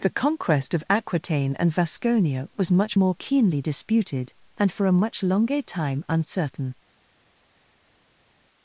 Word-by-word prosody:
The 190 - +2
conquest 175 - 0
of 165 -3 -1
Aquitaine 165 -9 0
and 170 - +3
Vasconia 170 - +1
was 190 -3 +1
much 200 +3 +2
more 185 -3 +3
keenly 215 - +1
disputed 145 - -1 0.3
and 205 -2 +2
for 195 +2 -1
a - - +3
much 195 +3 +1
longer 225 +10 +1
time 150 - -4
uncertain. 150 -5 -1
180 Hz, 125 wpm, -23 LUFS, 150-205 Hz, 0.3 s, and